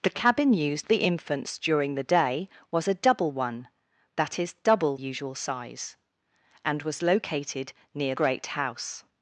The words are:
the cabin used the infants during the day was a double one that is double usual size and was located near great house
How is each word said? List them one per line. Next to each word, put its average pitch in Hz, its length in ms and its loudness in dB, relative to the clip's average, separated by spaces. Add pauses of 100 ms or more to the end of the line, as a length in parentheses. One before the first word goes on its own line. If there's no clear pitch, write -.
the - 200 0
cabin 262 300 4
used 147 360 0
the 220 80 6
infants 160 640 -2
during 143 340 0
the 135 80 -2
day 156 460 2 (240)
was 165 160 0
a 190 120 0
double 240 300 4
one 123 380 -6 (480)
that 151 200 0
is 170 180 -4 (100)
double 165 320 4
usual 135 400 -8
size 123 640 -10 (640)
and 147 200 -2
was 151 180 -6
located 156 720 0 (220)
near 139 200 -2
great 135 340 0
house - 560 -6 (180)